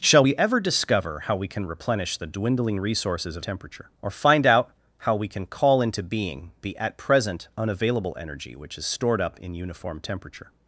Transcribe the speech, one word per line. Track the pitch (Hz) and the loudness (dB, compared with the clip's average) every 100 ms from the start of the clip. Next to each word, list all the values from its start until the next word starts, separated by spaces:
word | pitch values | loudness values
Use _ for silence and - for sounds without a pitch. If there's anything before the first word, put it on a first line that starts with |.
Shall | - 151 | 8 6
we | 135 - | 6 4
ever | 208 247 | 2 2
discover | 190 - - 104 87 76 - | 0 -2 2 0 0 -8 -4
how | |
we | 98 98 | -2 -2
can | - 90 | -6 -6
replenish | 82 - 107 87 - | -6 -2 -2 -2 -6
the | 82 | -8
dwindling | 98 113 127 117 98 | -4 0 0 0 -2
resources | 101 110 101 87 87 78 | -2 -2 -2 -4 -4 -8
of | |
temperature, | - 95 80 - - _ | -8 -8 -10 -18 -20 _
or | - | -10
find | - 143 151 | 2 4 6
out | 131 117 - _ _ _ | 8 6 4 _ _ _
how | - | 0
we | 107 104 | 0 -2
can | 101 92 | -6 -8
call | - 143 135 | 2 4 6
into | 120 104 | 4 -2
being | 87 110 95 69 85 _ | -4 -4 -4 -6 -14 _
the | 98 - | -10 -6
at | 110 - | -6 -6
present | - 139 104 85 - - | 2 2 2 -6 -10 -4
unavailable | 110 95 113 120 90 - | -4 0 0 0 -4 -8
energy | 80 69 - | -10 -12 -14
which | 62 76 - | -14 -14 -10
is | |
stored | - - 120 110 | -8 -2 0 0
up | 85 - | -2 -6
in | 90 | -10
uniform | 85 90 82 90 80 | -8 -8 -8 -10 -8
temperature? | - 95 92 - - _ | -8 -10 -10 -18 -20 _